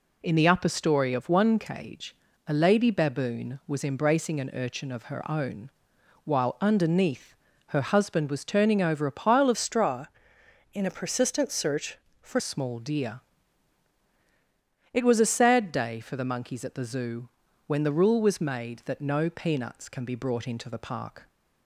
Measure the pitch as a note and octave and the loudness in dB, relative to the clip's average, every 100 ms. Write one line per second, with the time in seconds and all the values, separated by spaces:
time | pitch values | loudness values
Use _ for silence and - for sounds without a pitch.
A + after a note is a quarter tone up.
0 | _ _ - D#3+ D#3 F#3 E3+ - E3 D3 | _ _ 0 4 6 4 2 0 2 2
1 | C3 B2 - F3 A3 A3 - - A2 A#2+ | 2 -2 2 4 4 2 -2 -12 -12 -14
2 | - _ _ _ - D3 E3+ A3+ A#3+ F#3+ | -18 _ _ _ -4 2 4 6 4 2
3 | D#3 B2 B2 A#2 A#2+ C3+ - C#3 C#3+ C3 | 0 0 -4 -4 -8 -10 -6 -4 -4 0
4 | D3+ D#3+ - D#3 C3 - B2 - C#3+ B2 | 2 2 0 -6 -4 -6 -6 -6 -8 -10
5 | - C3+ - D#3 B2+ G2 C3 _ _ _ | -8 -10 -6 -4 -4 -8 -16 _ _ _
6 | _ _ - C#3 B2 - G3+ G#3+ E3 F3 | _ _ -2 0 0 0 2 2 4 2
7 | F#3 B2 - _ _ _ _ D3+ B2+ G#3 | 2 -2 -14 _ _ _ _ -4 2 2
8 | G3+ F3 D3 C#3+ - G3+ G#3+ G#3 E3+ D3+ | 2 -2 -2 -6 -2 2 2 2 0 0
9 | C#3+ - G#3+ B3 C#4 A3+ - A#3 F3+ B2+ | -2 0 2 4 4 2 -2 0 0 0
10 | D3 _ _ _ _ _ _ G3+ F#3+ - | -10 _ _ _ _ _ _ -4 -4 -4
11 | F3+ - - - - - D#3 D3 - - | -6 0 0 0 -2 -2 -2 -2 -6 -14
12 | _ _ - B3+ - - C3 A#2 A#2 D3+ | _ _ -6 -4 -4 -4 -6 -6 -4 -4
13 | A#2+ B2 _ _ _ _ _ _ _ _ | -4 -8 _ _ _ _ _ _ _ _
14 | _ _ _ _ _ _ _ _ _ - | _ _ _ _ _ _ _ _ _ 2
15 | B3 A3+ A3 - A#3+ B3 G3 C#3+ A#2 A2+ | 4 6 4 6 6 6 2 -4 -4 -6
16 | - C3+ B2+ B2 B2 B2 C3 - A#2+ C3 | -8 -4 -2 -2 -4 -8 -8 -6 -6 -4
17 | A#2+ A#2 A#2+ _ _ _ - D3 D3+ D3 | -4 -6 -10 _ _ _ -4 0 2 4
18 | G3+ A#3 G#3+ F#3 D3+ B2+ A#2 A#2 - C3+ | 4 4 2 2 -4 -4 -6 -10 -8 -4
19 | C#3+ C#3+ E3 - E3+ D3 A#2 - - - | -2 0 0 -2 -2 -2 -4 -10 -12 -10
20 | B2 B2 C3 A#2+ A#2+ A#2 A#2+ A2+ - A#2 | -6 -4 -2 -4 -4 -8 -8 -10 -8 -8
21 | A2 - - _ _ _ | -8 -14 -20 _ _ _